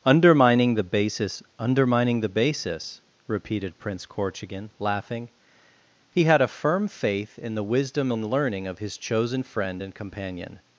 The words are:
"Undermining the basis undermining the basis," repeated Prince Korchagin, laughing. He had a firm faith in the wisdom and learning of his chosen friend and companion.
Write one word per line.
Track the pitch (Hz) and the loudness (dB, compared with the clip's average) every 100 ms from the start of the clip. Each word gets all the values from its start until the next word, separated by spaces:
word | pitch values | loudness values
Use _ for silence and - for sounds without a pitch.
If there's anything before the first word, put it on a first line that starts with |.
"Undermining | 135 156 175 151 123 120 123 | 6 6 8 8 6 6 4
the | 110 | 2
basis | 92 107 104 - 101 - - - | 0 0 0 -2 -6 -6 -18 -6
undermining | 117 131 127 120 123 117 | 0 2 2 2 2 0
the | 107 | -2
basis," | 101 131 151 95 82 - - _ _ - | 0 0 -2 -6 -8 -10 -18 _ _ -6
repeated | 104 - 110 92 - | -6 -4 -6 -6 -8
Prince | 107 98 - | -10 -10 -10
Korchagin, | - 98 - 95 95 107 _ | -4 -4 -4 -12 -12 -12 _
laughing. | 104 101 - 117 117 _ _ _ _ _ _ _ _ | -4 -4 -4 -10 -10 _ _ _ _ _ _ _ _
He | - | 0
had | 160 151 | 4 4
a | 127 | 4
firm | - 147 185 208 | 0 -2 0 -4
faith | - 113 101 107 - | -2 -2 -2 -4 -10
in | 117 | -8
the | 107 | -6
wisdom | 104 123 135 147 131 | 0 0 0 -2 -2
and | 113 | -2
learning | 110 131 139 98 95 | -2 -2 -2 -4 -8
of | 90 | -8
his | 104 - | -10 -10
chosen | - 113 117 131 | -2 0 0 -4
friend | 127 113 95 92 | -6 -4 -4 -6
and | 98 | -10
companion. | - 101 92 95 90 90 95 _ | -10 -12 -8 -8 -8 -12 -14 _